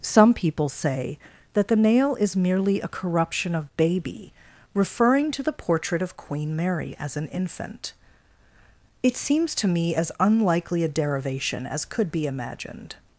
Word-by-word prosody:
Some 220 +2 +8
people 155 -7 -1
say 135 -1 -3 0.4
that 205 -2 +2
the 230 - +3
nail 240 +6 +5
is 205 -5 0
merely 190 +2 +2
a 170 - -6
corruption 170 0 -1
of 150 -4 -5
"baby," 170 +3 -1 0.4
referring 240 +9 +3
to 275 - -4
the 310 - -1
portrait 170 - -1
of 185 - -5
Queen 150 +2 -6
Mary 175 0 -2
as 145 0 -7
an 150 +1 -4
infant. 180 0 -7 1.1
It 255 -1 +3
seems 305 +3 +1
to 205 - +2
me 170 -1 +1
as 165 0 -1
unlikely 175 -4 +3
a - - +1
derivation 135 -4 -2
as 155 - -4
could 220 -7 -2
be 155 -2 -2
imagined. 135 -4 -8
175 Hz, 155 wpm, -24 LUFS, 155-210 Hz, 1.1 s, Some